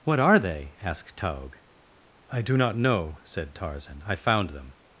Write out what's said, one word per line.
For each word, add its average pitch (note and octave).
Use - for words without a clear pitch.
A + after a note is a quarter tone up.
"What D3+
are F3+
they?" D#2
asked -
Taug. C#2
"I B2
do B2+
not A#2+
know," G#2
said D2
Tarzan. D2
"I G2+
found G#2
them." C2+